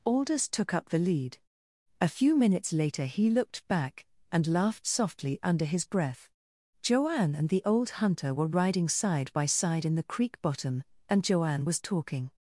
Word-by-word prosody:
Aldous 275 +4 +2
took 210 -4 -2
up 170 - -2
the 165 - +1
lead. 155 -8 -1 0.6
A 175 - +4
few 275 - +3
minutes 200 - +3
later 150 -2 0
he 205 +12 +1
looked 245 +2 -1
back, 155 -9 -2 0.3
and 165 -2 +2
laughed 180 +6 0
softly 155 - -1
under 170 -2 +1
his 165 +1 -1
breath. 150 -11 -3 0.5
Joanne 245 - +2
and 155 +1 -1
the 190 +2 +2
old 225 +3 +2
hunter 170 -10 -1
were 155 +4 0
riding 180 0 +1
side 150 - +1
by 150 -1 0
side 165 +3 +2
in 160 0 +1
the 165 - -1
creek 240 +9 -3
bottom, 135 -5 -3 0.2
and 200 -1 +3
Joanne 160 -7 +1
was 170 +1 0
talking. 140 -8 -4
170 Hz, 170 wpm, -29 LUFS, 150-205 Hz, 0.6 s, A